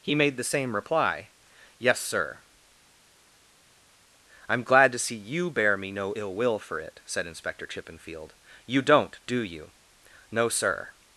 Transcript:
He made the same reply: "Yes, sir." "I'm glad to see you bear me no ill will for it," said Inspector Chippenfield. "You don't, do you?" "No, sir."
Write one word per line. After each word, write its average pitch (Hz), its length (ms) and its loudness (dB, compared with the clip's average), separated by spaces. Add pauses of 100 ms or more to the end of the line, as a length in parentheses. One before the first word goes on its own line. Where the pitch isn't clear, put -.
He 147 140 0
made 147 200 4
the 123 80 -6
same 131 320 -2
reply: 101 540 0 (480)
"Yes, 123 220 2
sir." 80 400 -4 (2000)
"I'm 117 140 0
glad 131 300 8
to 120 80 -6
see - 160 -4
you 135 340 -4
bear 110 260 2
me 98 160 -8
no 98 240 -4
ill 104 200 -6
will 113 240 0
for 80 220 -10
it," - 240 -16
said 90 220 -6
Inspector 80 380 -10
Chippenfield. 80 720 -14 (320)
"You 135 160 0
don't, 131 420 4
do 123 140 -2
you?" 85 320 -8 (600)
"No, 117 160 2
sir." 92 460 -2 (220)